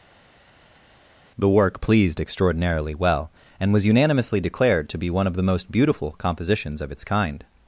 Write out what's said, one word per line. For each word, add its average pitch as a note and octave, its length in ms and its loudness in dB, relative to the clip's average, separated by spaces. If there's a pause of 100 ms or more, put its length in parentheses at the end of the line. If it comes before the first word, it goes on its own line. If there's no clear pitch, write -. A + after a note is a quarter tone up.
(1400)
"The G2 140 2
work G2 300 4
pleased G2+ 400 2
extraordinarily E2 720 -2
well D#2 380 -2 (280)
and G2+ 140 2
was G2+ 120 2
unanimously A#2+ 540 2
declared F2+ 500 0
to E2+ 100 -8
be F2 100 -4
one F#2+ 160 0
of F2 80 -2
the F#2 80 -2
most F#2 300 -2
beautiful A2+ 400 0
compositions E2 680 -4
of D2 120 -8
its - 120 -12
kind". F#2 400 -4 (240)